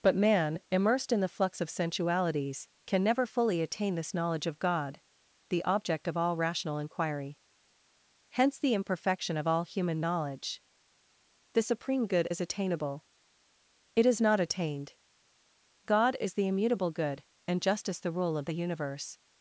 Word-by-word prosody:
But 190 - +6
man, 185 -6 +4
immersed 215 +9 +3
in 235 - +4
the 190 - +2
flux 185 0 -1
of 170 - -2
sensualities, 170 -5 -1 0.2
can 190 -1 +2
never 235 +5 +3
fully 230 -7 +1
attain 195 +4 -1
this 165 +3 -4
knowledge 170 -2 -1
of 155 -2 -4
God, 155 -6 -1 0.5
the 175 -1 0
object 180 -5 0
of 170 - -2
all 170 +1 +2
rational 165 -2 -1
inquiry. 150 -2 -4 0.9
Hence 270 +2 +3
the 265 -6 +3
imperfection 185 -4 -1
of 150 - -3
all 165 +1 +3
human 175 -3 -2
knowledge. 165 - -2 0.9
The 230 - +4
supreme 240 +2 0
good 175 -4 +2
is 175 - -3
attainable; 170 -6 -2 0.9
it 230 +1 +6
is 245 -3 +5
not 215 -2 +5
attained. 155 -5 -2 0.9
God 225 +5 +4
is 200 - -3
the 200 0 +1
immutable 195 -2 +1
good, 150 -3 -3 0.2
and 180 0 0
justice 195 -1 0
the 175 - -3
rule 170 -3 0
of 145 - -5
the 165 - -3
universe. 155 -5 -5
175 Hz, 155 wpm, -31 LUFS, 160-200 Hz, 0.9 s, But